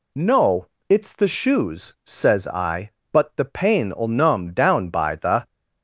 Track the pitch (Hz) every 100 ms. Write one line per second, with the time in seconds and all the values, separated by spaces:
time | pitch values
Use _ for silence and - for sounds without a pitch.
0 | _ 135 180 262 113 90 - _ _ 208
1 | - - 196 - 262 269 101 80 - _
2 | - - - 104 - 90 87 85 110 _
3 | _ 156 147 - 131 - 196 208 104 -
4 | 113 117 160 113 87 92 156 151 92 87
5 | 78 78 90 117 - _ _ _